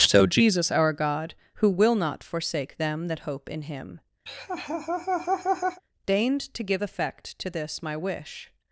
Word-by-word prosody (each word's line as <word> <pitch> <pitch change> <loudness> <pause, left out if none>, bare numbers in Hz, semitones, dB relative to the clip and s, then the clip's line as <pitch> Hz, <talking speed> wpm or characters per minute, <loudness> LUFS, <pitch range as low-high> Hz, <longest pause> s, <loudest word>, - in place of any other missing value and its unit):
So 100 -1 +9
Jesus 180 - +5
our 155 -1 +4
God, 150 +2 -2 0.2
who 210 -2 +4
will 215 +5 +5
not 165 -9 -1
forsake 165 -4 -3
them 155 +1 -2
that 165 -2 -4
hope 140 -2 -7
in 155 - -7
Him, 145 -3 -10 2.1
deigned 235 +8 +2
to 230 - -4
give 195 -1 -1
effect 205 -2 -5
to 185 - -5
this 155 -3 -5
my 155 -1 -4
wish. 160 -2 -7
165 Hz, 145 wpm, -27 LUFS, 150-195 Hz, 2.1 s, So